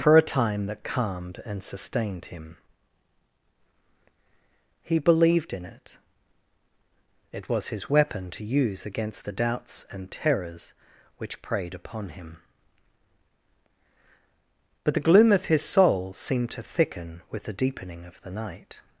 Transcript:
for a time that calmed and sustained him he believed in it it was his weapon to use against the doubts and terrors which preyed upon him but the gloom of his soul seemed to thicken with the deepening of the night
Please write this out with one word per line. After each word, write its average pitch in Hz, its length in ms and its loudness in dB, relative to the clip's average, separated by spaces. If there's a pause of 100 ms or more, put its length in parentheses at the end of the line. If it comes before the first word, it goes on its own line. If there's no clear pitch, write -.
for 156 160 8
a 156 120 6
time 107 360 0
that 104 180 -6
calmed 92 600 -4
and 101 180 -6
sustained 101 720 -4
him 80 240 -14 (2250)
he 165 160 -2
believed 165 560 4
in 90 100 -8
it - 360 -18 (1300)
it 113 160 -10
was 113 200 -2
his 104 200 -6
weapon 107 440 0
to - 120 -10
use 110 440 0
against 107 380 -6
the 101 60 -6
doubts 117 600 -4
and 95 180 -10
terrors 90 640 -2 (460)
which - 240 -10
preyed 90 320 -4
upon 104 340 -8
him 82 300 -14 (2500)
but 147 120 0
the 151 120 0
gloom 214 240 8
of 196 140 2
his 156 160 2
soul 95 540 4
seemed 123 360 0
to - 120 -10
thicken 85 680 -2
with - 140 -6
the 110 100 -6
deepening 92 500 -4
of 87 200 -18
the 92 80 -10
night 98 500 -10 (200)